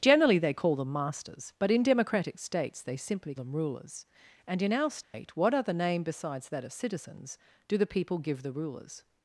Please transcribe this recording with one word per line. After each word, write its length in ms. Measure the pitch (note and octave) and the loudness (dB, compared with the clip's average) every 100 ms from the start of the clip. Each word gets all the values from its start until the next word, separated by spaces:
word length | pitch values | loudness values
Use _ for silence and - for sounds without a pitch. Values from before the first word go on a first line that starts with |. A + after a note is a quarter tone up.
Generally 380 | C4 D4+ D#4 F3+ | 8 8 8 6
they 140 | D#3+ | 4
call 220 | C3+ F3 | 2 2
them 160 | C#3 C3 | 2 0
masters, 600 | D3 C#3+ - - - - _ | -2 -4 -6 -12 -14 -18 _
but 100 | G3 | 2
in 140 | A#3 | 4
democratic 560 | B3 A#3+ A3 G#3 E3 - | 6 4 4 0 -2 -8
States 420 | - F3 C3 - | -4 -2 -2 -6
they 160 | - C3 | -8 -8
simply 380 | - G3 D3+ | -4 -6 -4
them 180 | C3+ B2+ | -8 -6
rulers. 540 | D3+ D#3 B2 D#3 - - _ - _ - | -2 -2 -4 -12 -18 -18 _ -20 _ -6
And 140 | F3+ | -2
in 100 | G3+ | 0
our 180 | A#3+ D4+ | 2 0
State 460 | - - A2 - - | -4 -14 -14 -10 2
what 180 | G3+ | 2
other 200 | C4+ A#3+ | 2 0
name 280 | E3+ F3 F3 | 0 0 0
besides 440 | E3 D#3 D#3+ C3+ - | -2 -6 -6 -8 -6
that 160 | D3 | -8
of 80 | A#2+ | -8
citizens 680 | - A#3+ F#3+ - - C3 - _ _ - | -6 -6 -6 -10 -16 -16 -16 _ _ -4
do 80 | G3+ | 0
the 80 | G3+ | 2
people 320 | G3 E3+ F3+ | 0 -2 -2
give 240 | D3+ C3+ | -2 -4
the 120 | C#3 | -4
rulers? 520 | C3 D#3+ B2 - - _ _ | -6 -6 -8 -14 -18 _ _